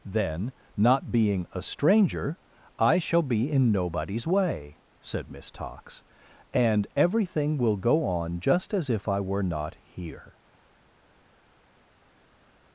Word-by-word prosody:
"Then, 100 +1 -2 0.2
not 125 +6 +3
being 105 -6 +2
a 90 - -6
stranger, 170 - +2 0.4
I - - +5
shall 170 0 +2
be 125 0 0
in 130 -6 +4
nobody's 95 - -2
way," 170 - 0 0.2
said - - -6
Miss - - -10
Tox, - - -12 0.5
"and 110 -4 +3
everything 160 -3 +1
will 115 -5 +2
go 130 +11 +2
on 85 -1 -2
just 180 - +1
as 175 -9 -1
if 110 -3 -1
I 100 0 +1
were 100 +1 -2
not 75 -4 -3
here. 85 -3 -13
115 Hz, 120 wpm, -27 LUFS, 95-150 Hz, 0.5 s, I